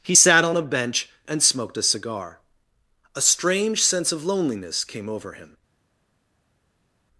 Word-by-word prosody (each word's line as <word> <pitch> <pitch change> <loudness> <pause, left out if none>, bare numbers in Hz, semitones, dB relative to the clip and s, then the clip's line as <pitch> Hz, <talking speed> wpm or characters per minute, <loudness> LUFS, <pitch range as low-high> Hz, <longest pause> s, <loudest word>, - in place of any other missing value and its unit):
He 180 - -4
sat 170 -2 +8
on 170 +1 -2
a 170 - -1
bench 125 -5 -4 0.2
and 155 -1 -5
smoked 120 - +2
a - - -7
cigar. - - -3 0.8
A - - -9
strange 205 +5 +1
sense 175 -2 +1
of 160 -1 -10
loneliness 125 - -4
came 110 -1 -14
over 105 -1 -11
him. - - -23
165 Hz, 140 wpm, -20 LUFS, 120-180 Hz, 0.8 s, sat